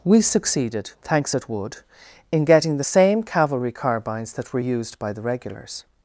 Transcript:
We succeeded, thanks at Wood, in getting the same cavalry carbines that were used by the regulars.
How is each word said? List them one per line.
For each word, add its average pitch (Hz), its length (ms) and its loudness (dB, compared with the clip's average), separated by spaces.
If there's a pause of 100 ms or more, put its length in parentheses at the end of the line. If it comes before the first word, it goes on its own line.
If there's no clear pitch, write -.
We 214 180 6
succeeded, 120 720 -2 (100)
thanks 147 320 0
at 127 160 -4
Wood, 107 260 -6 (560)
in 156 140 0
getting 156 320 6
the 139 60 -4
same 196 420 2
cavalry 139 480 0
carbines 113 600 -4
that - 200 -10
were 131 60 0
used 123 420 -4
by 104 140 -6
the 107 80 -10
regulars. 113 640 -8 (180)